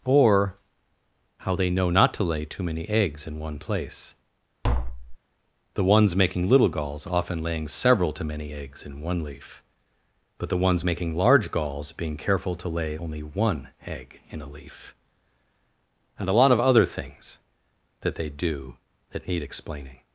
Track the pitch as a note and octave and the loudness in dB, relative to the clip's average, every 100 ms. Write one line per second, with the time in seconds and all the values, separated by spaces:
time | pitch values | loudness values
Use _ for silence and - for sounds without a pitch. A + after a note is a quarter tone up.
0 | - C#3+ A#2+ G2 G2 - _ _ _ _ | 4 6 8 6 2 -6 _ _ _ _
1 | _ _ _ _ - F2+ F2+ F2+ F2+ F2 | _ _ _ _ -4 0 0 2 4 4
2 | C3+ - F2+ D#2+ D#2 - F2 D#2+ F2 G#2+ | 4 2 -2 -2 -6 -6 -4 -4 -2 0
3 | F#2 D2 - D#2 D#2 D2+ - G2+ C#2+ - | 0 -4 -10 -8 -8 -8 -6 -6 -6 -12
4 | - _ _ _ _ _ - - - - | -18 _ _ _ _ _ 0 0 0 -4
5 | - - _ _ _ _ _ - F#2+ G#2+ | -12 -14 _ _ _ _ _ 0 6 6
6 | G#2+ E2+ F#2 F2+ F2+ C3 G2+ D#2+ D2 D2+ | 6 4 2 2 4 4 4 0 -4 -6
7 | F2 F2 - E2+ D#2+ E2 D#2 - B2+ A#2 | -2 -2 0 -4 -2 -4 -4 0 2 4
8 | E2 D2+ D#2 D2+ D2+ D2 C#2 - D2 C#2 | 2 -2 -6 -6 -8 -8 -12 -12 -14 -8
9 | D#2+ F2 D2+ C2+ - - _ _ _ _ | -4 -4 -4 -10 -18 -20 _ _ _ _
10 | _ _ _ _ E2+ F2+ F#2 F2 F2+ E2 | _ _ _ _ -4 0 2 2 0 -2
11 | E2+ D#2+ G2+ C3+ F#2 E2+ D2+ C#2+ D2+ - | -4 0 4 4 2 -4 -4 -6 -8 -6
12 | D#2+ D2+ - F#2+ F#2 F2 F2+ E2 D#2+ D#2 | -6 -4 0 0 0 -6 -4 -4 -4 -4
13 | E2+ D2+ D2+ D2+ A2 D2+ C#2 _ - D2+ | -6 -8 -6 0 0 0 -8 _ -12 -12
14 | B1+ - _ D#2 C#2 D#2 D2 - - _ | -12 -20 _ -12 -12 -14 -16 -20 -20 _
15 | _ _ _ _ _ _ _ _ _ _ | _ _ _ _ _ _ _ _ _ _
16 | _ - F#2+ G#2 C3+ A#2 C3 A#2+ F#2 - | _ -6 0 4 6 4 6 6 4 -2
17 | C#2+ - - - _ _ _ _ _ _ | -10 -14 -18 -20 _ _ _ _ _ _
18 | F2 E2 D#2 C#2+ F2 D2 C2 - _ _ | -6 -4 -8 -4 -4 -4 -10 -16 _ _
19 | _ - - F2 C#2+ - - D2+ C2+ C2+ | _ -10 -4 -4 -4 -10 -10 -10 -12 -18
20 | _ | _